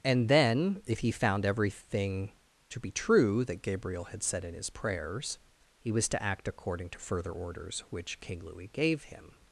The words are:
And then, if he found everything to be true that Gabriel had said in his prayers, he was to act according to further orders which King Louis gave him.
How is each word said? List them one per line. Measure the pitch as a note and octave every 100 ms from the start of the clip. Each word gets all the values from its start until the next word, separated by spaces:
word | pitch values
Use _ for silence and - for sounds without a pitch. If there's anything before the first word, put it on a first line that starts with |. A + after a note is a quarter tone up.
And | C3+ B2+ A2+
then, | D3 B2 A#2+ F#3 G3
if | - A2+
he | A#2+
found | - A2 G2+
everything | G2+ G#2 G2+ - - G#2+ G2 F#2+ G2 - _ _ _
to | -
be | F#2+
true | - - A3 A2+ G#2+
that | B2+ F2+
Gabriel | - F#2+ F#2 F2+
had | F2 G2+
said | - F#2
in | F2
his | E2+ -
prayers, | - A2 F2+ D#2 G2+ - - - _ _ _
he | A#2+
was | A2 -
to | -
act | G#2 F#2+ -
according | - - F2 F2
to | -
further | - F2+ F2
orders | F2+ F2 F2 E2 - -
which | F2+ - -
King | - F2
Louis | E2 F2 F#2
gave | - D#3+ D#3
him. | - - - - _